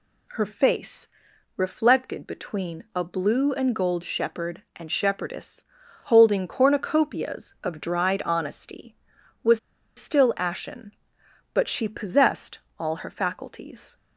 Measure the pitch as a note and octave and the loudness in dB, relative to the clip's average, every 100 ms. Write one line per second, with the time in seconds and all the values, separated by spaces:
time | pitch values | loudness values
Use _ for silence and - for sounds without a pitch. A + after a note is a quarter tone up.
0 | _ _ _ - G#3+ - B3+ F3 - - | _ _ _ -6 -6 2 2 2 0 -2
1 | - _ _ _ _ - F#3 - A3+ C4 | -4 _ _ _ _ -4 -4 2 4 4
2 | - D#3 - - - G3 F3+ D#3+ - F3+ | 0 -12 -10 -12 -6 -6 -6 -8 -6 -6
3 | F3 F#3+ F#3+ B3 C#4 B3+ C4 G#3+ F#3 F3 | -4 0 0 2 0 2 0 0 0 0
4 | F3 - D3+ - E3+ E3+ _ - E3 - | -4 -4 -6 -4 -8 -8 _ -16 -8 -2
5 | G3 G3 E3+ - - - _ _ - - | -2 -2 -8 -6 -6 -8 _ _ -20 -20
6 | - A3+ A3+ G3 F#3 - C4 C#4+ - D#4 | 4 8 8 4 -4 2 4 4 0 0
7 | D4+ D#3+ - - - _ - D#3+ E3+ F3 | 0 -2 -6 -6 -10 _ -8 -6 -4 -2
8 | F#3 G3 - E3+ D3+ - - - - _ | 0 -2 -2 -2 -2 -6 -6 -8 -18 _
9 | _ _ _ _ A3+ A3+ _ _ _ - | _ _ _ _ 2 2 _ _ _ -2
10 | - C#4+ B3+ - F3+ F3+ - - G3+ _ | 2 4 4 2 -4 -4 -10 -12 -18 _
11 | _ _ _ _ _ G#3 - - G#3+ G#3+ | _ _ _ _ _ -2 0 -2 -4 -4
12 | G3 G3+ A#3 - - - _ _ D#3 D#3+ | 0 4 4 2 -4 -6 _ _ -6 -6
13 | - - F3+ F3+ - - - G#3+ - - | -8 -4 -6 -4 -14 -14 -14 -12 -12 -14
14 | _ | _